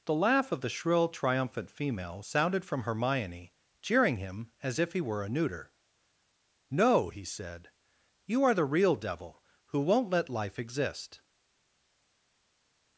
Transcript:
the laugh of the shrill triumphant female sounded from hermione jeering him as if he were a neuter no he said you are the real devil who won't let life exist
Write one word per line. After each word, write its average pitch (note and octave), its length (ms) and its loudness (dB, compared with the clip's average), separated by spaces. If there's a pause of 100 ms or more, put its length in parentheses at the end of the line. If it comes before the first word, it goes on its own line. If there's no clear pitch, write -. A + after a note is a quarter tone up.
the D#3+ 100 0
laugh A#3 360 2
of C#3+ 100 -4
the B2+ 80 -2
shrill E3+ 400 2
triumphant B2+ 600 -2
female G2 540 -4
sounded F3 440 0
from C3+ 180 -4
hermione A2 680 -2 (280)
jeering G#3+ 360 2
him F#2+ 340 -8 (120)
as C3 160 -2
if E3+ 140 0
he F#3 80 -2
were G#2+ 220 -2
a G2+ 60 -6
neuter A2+ 440 -4 (1000)
no E3 380 4
he F2+ 160 -12
said E2+ 460 -12 (540)
you B3+ 200 2
are B3 100 6
the E3+ 100 4
real D#3+ 300 4
devil F2+ 480 -8 (240)
who C#3+ 140 -2
won't G3 280 2
let F3 200 0
life G#2+ 280 -4
exist A#2 640 -6 (1800)